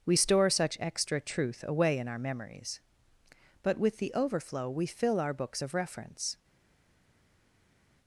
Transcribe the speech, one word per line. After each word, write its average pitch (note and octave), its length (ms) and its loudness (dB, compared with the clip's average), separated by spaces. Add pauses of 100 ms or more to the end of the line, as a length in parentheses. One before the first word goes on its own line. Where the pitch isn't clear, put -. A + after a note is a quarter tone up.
We F3 100 4
store G3 360 6
such - 300 2
extra D#3 420 -2
truth - 460 -2
away D3+ 300 4
in A#2+ 100 -4
our A#2 100 -6
memories, A#2+ 600 -8 (840)
but F#3+ 160 0
with G#3+ 200 2
the - 160 -4
overflow D#3+ 560 -2
we D#3+ 180 -2
fill A3+ 320 0
our D3 140 0
books C3 280 -6
of C#3 140 -6
reference. - 640 -6 (1700)